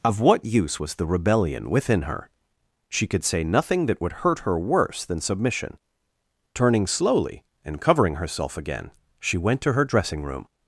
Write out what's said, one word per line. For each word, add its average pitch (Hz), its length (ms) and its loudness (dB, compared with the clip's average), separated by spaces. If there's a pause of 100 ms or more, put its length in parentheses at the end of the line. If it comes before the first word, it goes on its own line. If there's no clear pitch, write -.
Of 107 160 0
what 170 240 4
use 107 380 0
was 76 160 -8
the 87 100 -4
rebellion 85 640 0
within 104 340 2
her? - 260 -8 (600)
She - 180 -2
could 92 180 -2
say 85 180 0
nothing 143 440 2
that - 140 -2
would - 120 -2 (100)
hurt 170 180 2
her 87 180 0
worse 120 460 0
than 82 160 -4
submission. - 560 -4 (800)
Turning 113 320 4
slowly 170 560 0 (220)
and 76 160 -8
covering 123 340 4
herself 78 420 -6
again, 69 340 -8 (280)
she - 180 -4
went 107 240 0
to 143 120 0
her 139 120 2
dressing 95 380 0
room. 67 240 -8 (220)